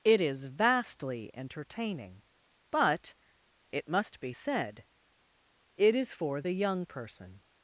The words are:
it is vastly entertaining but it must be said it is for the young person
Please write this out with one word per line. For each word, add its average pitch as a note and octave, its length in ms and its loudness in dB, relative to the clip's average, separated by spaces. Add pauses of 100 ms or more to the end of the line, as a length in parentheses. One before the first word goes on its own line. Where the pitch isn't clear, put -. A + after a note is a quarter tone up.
it A3 160 8
is C#3 280 0
vastly D3 880 0
entertaining C3 880 -8 (480)
but F#3 440 2 (580)
it C#3 160 -4
must F#3 320 -2
be B2+ 120 -6
said B2 540 -6 (920)
it G#3+ 200 6
is C4 160 0
for D3 300 -2
the F3+ 120 -2
young F#3+ 320 0
person G2+ 560 -12 (220)